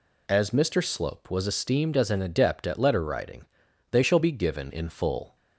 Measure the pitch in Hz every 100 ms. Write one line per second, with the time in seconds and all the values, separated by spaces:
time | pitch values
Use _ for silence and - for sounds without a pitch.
0 | _ _ - 101 104 120 165 185 - -
1 | 76 - - 92 95 - - 135 160 139
2 | 107 101 92 87 107 - - - 135 110
3 | 78 65 - 58 - _ _ _ _ 165
4 | 160 175 170 131 85 73 69 - 82 -
5 | 82 67 - _ _